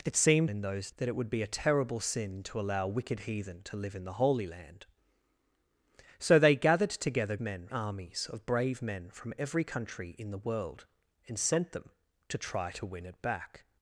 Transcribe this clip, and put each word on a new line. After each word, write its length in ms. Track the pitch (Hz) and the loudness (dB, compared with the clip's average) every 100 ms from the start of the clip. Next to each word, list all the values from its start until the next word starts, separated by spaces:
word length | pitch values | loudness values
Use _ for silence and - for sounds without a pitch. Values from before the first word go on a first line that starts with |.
It 120 | - | 0
seemed 340 | - 160 156 160 | 4 6 6 4
in 140 | 104 | 0
those 300 | 101 98 95 - | -2 -4 -6 -4
that 120 | 123 | -2
it 80 | 110 | -2
would 140 | 113 | -2
be 120 | 117 | -2
a 180 | 104 - | -2 0
terrible 400 | 156 143 123 117 | 4 4 2 -2
sin 420 | - - 101 95 | -2 -4 -4 -6
to 160 | 95 113 | -6 -4
allow 280 | 101 98 95 | 0 0 0
wicked 320 | 107 - 113 | -2 -2 -6
heathen 420 | - 107 98 87 | -4 -6 -6 -12
to 120 | - 104 | -10 -6
live 180 | 101 | -6
in 100 | 98 | -6
the 100 | 92 | -8
Holy 320 | 98 135 131 92 | 2 2 2 -2
Land. 400 | 87 76 90 - _ _ _ _ _ _ _ _ _ _ - - - | -10 -16 -18 -20 _ _ _ _ _ _ _ _ _ _ -20 -20 -10
So 200 | - 160 | 6 8
they 180 | 151 143 | 10 8
gathered 360 | 156 170 208 | 6 4 2
together 440 | - 147 123 110 104 | 0 0 0 0 -2
men 300 | 113 95 90 | -2 -4 -6
armies 580 | 127 107 98 87 - - | -4 -4 -6 -8 -8 -8
of 140 | 113 - | -8 0
brave 340 | 120 131 123 | 2 2 0
men 300 | 113 98 90 | -4 -6 -8
from 240 | - 117 110 | -10 -10 -6
every 280 | 139 165 | -2 -2
country 500 | 160 127 110 - 87 82 | -2 -4 -6 -8 -10 -8
in 120 | 107 | -8
the 80 | 101 | -6
world 480 | 113 113 87 - - _ _ _ - | -4 -2 -4 -8 -20 _ _ _ -10
and 100 | 110 | -2
sent 340 | - 165 175 | 2 2 0
them 180 | - - _ _ _ _ | -6 -12 _ _ _ _
to 100 | - | -8
try 320 | - 101 87 | -4 -4 -4
to 140 | - 98 | -6 -8
win 200 | 90 90 | -8 -10
it 140 | 90 | -6
back. 440 | 120 101 - - _ _ | -4 -4 -8 -18 _ _